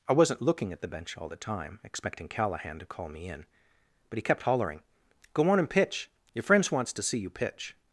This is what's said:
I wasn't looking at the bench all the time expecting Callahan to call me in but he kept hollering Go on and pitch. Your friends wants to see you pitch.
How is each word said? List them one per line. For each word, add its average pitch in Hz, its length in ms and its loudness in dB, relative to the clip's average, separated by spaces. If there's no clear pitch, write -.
I 131 60 4
wasn't 151 280 4
looking 120 300 0
at 82 100 -10
the 90 60 -6
bench 82 300 -10
all 82 120 -10
the 82 60 -10
time 92 480 -8
expecting - 440 -10
Callahan 85 520 -2
to - 60 -12
call 85 240 -10
me 78 180 -12
in 76 180 -12
but 113 80 -6
he 110 40 -4
kept - 220 2
hollering 104 380 0
Go 156 160 4
on 196 100 4
and 160 100 0
pitch. - 400 2
Your 117 100 -4
friends 196 280 6
wants 127 220 0
to - 100 -6
see - 160 0
you 95 100 -4
pitch. - 460 -4